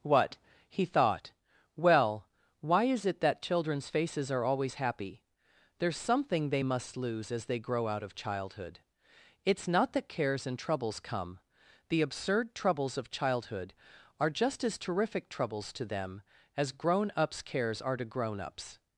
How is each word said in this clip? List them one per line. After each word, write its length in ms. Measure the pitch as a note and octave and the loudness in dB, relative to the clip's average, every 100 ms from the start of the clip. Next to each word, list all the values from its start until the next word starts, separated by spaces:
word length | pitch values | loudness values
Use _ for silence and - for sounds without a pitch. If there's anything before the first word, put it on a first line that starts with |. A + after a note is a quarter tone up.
What? 340 | D3 C#3 F#2+ - _ _ _ | 6 6 6 -4 _ _ _
He 180 | - | -2
thought, 460 | F3+ D#3 A#2+ F2 - _ _ _ _ | 2 4 4 4 -6 _ _ _ _
"Well, 520 | - F3 D#3 A2 G#2+ - _ _ _ | 2 8 8 6 0 -8 _ _ _
why 260 | D3+ F3 | 2 4
is 200 | B3 B3+ | 4 2
it 160 | G3+ E3 | 0 2
that 220 | D3+ - | 2 2
children's 460 | - F3 D#3 C#3+ - | 0 0 0 -4 -2
faces 420 | D#3 E3 - C3+ | -2 0 -2 -2
are 120 | C3 | 0
always 320 | A#2+ C3+ C3+ | 2 0 -2
happy? 460 | - B2+ - G2 - _ _ _ _ _ _ | -2 -4 -2 -8 -10 _ _ _ _ _ _
There's 200 | F3 D#3 | -2 -2
something 520 | - B3+ C#4 E3+ D3 | 0 0 2 0 2
they 140 | C#3 | 0
must 360 | C3+ B2+ - B2+ | 2 -2 -4 -4
lose 360 | B2 A2+ G#2+ | -4 -4 -4
as 140 | A#2+ - | -6 -2
they 120 | B2 | -4
grow 300 | A2 A#2+ A2+ | 0 0 0
out 160 | G#2+ | -2
of 100 | G2 | -6
childhood. 640 | - A2 G2 G2 - E2+ F2 _ _ _ - - _ | -8 -4 -4 -6 -8 -12 -12 _ _ _ -20 -20 _
It's 220 | - G3 - | -2 0 2
not 260 | F3 C4 | 2 4
that 160 | C4+ - | -2 -4
cares 380 | - C#3 C3+ C3+ | -2 0 0 -4
and 100 | B2 | -6
troubles 440 | - D#3 A#2 G2+ | -2 -2 -2 -6
come; 400 | - G#2+ F2+ F#2 _ _ - - _ | -6 -4 -4 -10 _ _ -20 -20 _
the 120 | E3 | 0
absurd 540 | D3 - - G#3 A#3 | 0 -2 0 0 -2
troubles 420 | - G3+ C#3+ C3+ C3+ | 0 0 2 -2 -4
of 140 | A#2 | -8
childhood 600 | - C3+ B2 - G2+ F2+ _ - - - _ | -4 0 0 -2 -8 -8 _ -20 -20 -20 _
are 100 | D#3 | -2
just 320 | D3+ B3 - | 0 -2 0
as 160 | A#3+ - | -4 -4
terrific 500 | - F3+ A3 F3+ _ | -4 -2 0 -2 _
troubles 440 | - A#2+ G#2+ G2+ | -4 -2 -2 -8
to 120 | - | -8
them 380 | A2 G2+ F#2+ G2 _ _ _ | -4 -4 -4 -10 _ _ _
as 160 | - C#3+ | -4 -4
grown 400 | C#3 D#3+ F#3 G#3 - | -2 0 0 0 0
ups' 260 | D#3 - | -2 -2
cares 380 | - C#3+ A2+ A2 | -6 -2 -2 -2
are 160 | C3 B2+ | -4 -4
to 80 | |
grown 340 | A#2 B2+ A2+ G2+ | -4 -2 -2 -4
ups. 400 | D2+ - - - _ | -8 -10 -16 -18 _